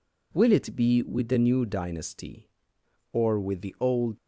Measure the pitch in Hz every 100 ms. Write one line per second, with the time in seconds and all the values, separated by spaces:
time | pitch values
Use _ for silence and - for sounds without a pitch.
0 | _ _ _ 160 240 170 - 120 120 120
1 | - - 120 120 120 127 117 98 87 85
2 | 76 - 69 - _ _ _ _ _ _
3 | _ 120 113 107 98 95 98 - 127 123
4 | 120 107